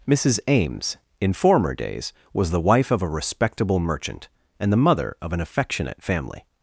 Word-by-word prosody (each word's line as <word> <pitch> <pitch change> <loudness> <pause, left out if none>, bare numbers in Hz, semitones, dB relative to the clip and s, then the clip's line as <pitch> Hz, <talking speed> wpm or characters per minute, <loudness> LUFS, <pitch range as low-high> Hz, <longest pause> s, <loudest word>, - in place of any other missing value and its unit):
Missus 135 -4 +3
Ames, 125 - +1 0.2
in 95 -2 +1
former 95 - +4
days, - - -7 0.2
was 95 -4 0
the 90 +1 0
wife 110 +10 +4
of 120 -6 +1
a 90 - -2
respectable 90 +4 -1
merchant, 80 -3 -5 0.3
and 105 -1 0
the 105 - +4
mother 160 +5 +3
of 85 0 -8
an 85 - -2
affectionate 85 - -3
family. - - -5
95 Hz, 170 wpm, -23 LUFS, 85-125 Hz, 0.3 s, former